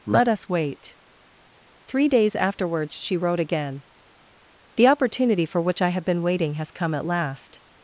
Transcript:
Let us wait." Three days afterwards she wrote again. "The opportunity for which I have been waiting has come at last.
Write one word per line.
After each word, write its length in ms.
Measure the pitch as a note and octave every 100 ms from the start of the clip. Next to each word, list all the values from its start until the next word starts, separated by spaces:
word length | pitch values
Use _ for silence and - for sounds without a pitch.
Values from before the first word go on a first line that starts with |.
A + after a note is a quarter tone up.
Let 220 | - A3 A#3+
us 220 | G#3+ -
wait." 460 | F3+ D3+ C3+ - - - _ - - _ _ - _ -
Three 220 | C4 D4
days 280 | B3+ G#3+ -
afterwards 580 | F#3+ - F3 E3 D3+
she 240 | - - F3
wrote 220 | F3 F3
again. 440 | D#3+ D#3 C#3+ C3+ - - - _ - - - _ _ -
"The 120 | B3
opportunity 580 | C#4+ A#3+ - B3 F#3+ E3
for 140 | F3
which 220 | E3+ F3+
I 80 | F3+
have 140 | F3+
been 180 | E3+ F3
waiting 320 | E3+ F3+ D#3
has 180 | D3 D#3
come 220 | - E3+
at 120 | D3 D#3+
last. 560 | F3 D3 C3+ - - _ -